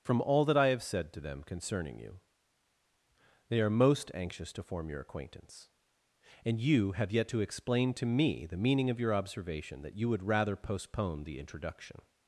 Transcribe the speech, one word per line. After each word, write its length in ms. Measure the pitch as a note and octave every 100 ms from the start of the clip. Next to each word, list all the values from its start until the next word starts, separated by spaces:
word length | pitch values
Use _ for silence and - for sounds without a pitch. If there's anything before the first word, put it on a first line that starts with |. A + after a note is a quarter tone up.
From 160 | - A#2+
all 260 | - C#3+
that 120 | D3+ C#3+
I 100 | C3+
have 140 | B2+
said 320 | - F#2+ D#2+
to 80 | -
them 220 | D2 C#2
concerning 560 | - F2 - G2+ D2+ A1+
you, 220 | A1 F#2+ _ _ _ _ _ _ _ _ _ _ _ _ _
they 120 | A#2
are 80 | G#2+
most 400 | A2 C3 C#3+ -
anxious 360 | F2+ F2 - -
to 100 | -
form 260 | - F2+ D#2+
your 120 | C#2+
acquaintance; 680 | C2 D#2 C2+ - - - - _ _ _ _ _ - -
and 160 | A#2 A#2
you 340 | B2+ C#3+ G2
have 180 | F2+ G2
yet 180 | A2+ A2+
to 140 | A#2+
explain 520 | G2+ - - B2 B2+
to 100 | B2
me 400 | B2 A#2+ D#3 B1+
the 120 | E2 F2
meaning 320 | A#2+ C3+ B2+
of 120 | A#2+
your 120 | A#2
observation 680 | G2+ F#2+ - F2 D#2 - C2+
that 160 | D2+ G#2
you 100 | A#2
would 160 | A2
rather 320 | F#2+ G#2+ G#2
postpone 680 | G2 - G2 - - G2 D2+
the 120 | D2+ C2+
introduction." 640 | D2+ D#2+ E2 - - - _ _